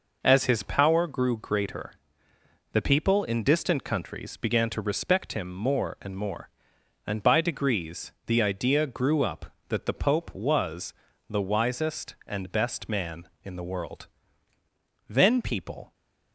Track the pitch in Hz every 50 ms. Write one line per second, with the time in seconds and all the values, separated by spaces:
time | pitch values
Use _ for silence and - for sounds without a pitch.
0 | _ _ _ _ - 123 131 135 - - 120 107 - - - - 143 160 160 165
1 | 175 160 127 - 127 127 120 110 - - 104 104 101 98 - 87 - - - _
2 | _ _ _ _ _ _ _ _ _ _ _ _ _ _ - 113 - - 139 151
3 | - - 196 208 190 120 117 117 107 135 156 170 - - 165 135 _ - 117 92
4 | 85 - - 82 - 101 - - - 107 117 113 117 113 - 110 98 104 98 -
5 | - - 185 190 - - - 107 90 90 90 92 104 127 139 127 98 85 - _
6 | - 98 95 95 104 101 87 - - _ _ _ _ _ _ _ _ _ _ _
7 | _ - 107 110 - 123 131 160 156 165 139 - 139 139 120 95 82 80 87 -
8 | - - _ _ _ - 117 117 107 101 98 101 - 127 139 147 156 139 113 -
9 | 123 139 156 151 123 92 78 - - - _ _ _ _ 113 104 _ - 113 -
10 | - 139 147 165 - - - 95 107 139 156 131 95 82 80 87 - - _ _
11 | _ _ _ _ _ _ 104 104 98 95 104 107 113 123 123 - 156 160 - -
12 | - - - _ - - 104 98 95 92 - 107 113 117 - - - - 110 101
13 | 87 82 80 85 87 - _ _ _ 98 92 87 87 90 92 90 85 - - -
14 | - _ _ _ _ _ _ _ _ _ _ _ _ _ _ _ _ _ _ _
15 | _ - 104 120 160 220 247 254 - - 120 95 - - - - - - _ _
16 | _ _ _ _ _ _